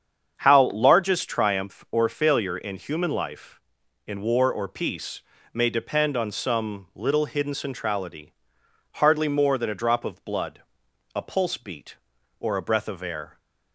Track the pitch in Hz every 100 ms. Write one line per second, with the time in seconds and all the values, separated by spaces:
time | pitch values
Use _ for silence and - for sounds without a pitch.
0 | _ _ _ _ 139 143 127 107 127 180
1 | 180 180 - - 107 98 98 - - 117
2 | 113 - 156 135 95 90 104 92 - 160
3 | 175 110 76 73 - - _ _ _ _
4 | - 98 107 120 127 - 95 - 170 85
5 | - - _ _ _ 117 120 113 - 151
6 | 151 127 110 - 131 117 110 101 90 -
7 | 117 151 147 143 147 139 139 127 110 104
8 | 90 80 73 _ _ _ _ _ _ -
9 | 151 151 156 143 143 131 113 101 117 120
10 | 113 87 - 101 82 - _ _ _ _
11 | _ 104 - - 180 - 104 78 - -
12 | _ _ _ _ 113 98 90 110 - 90
13 | 90 80 78 _ _ _ _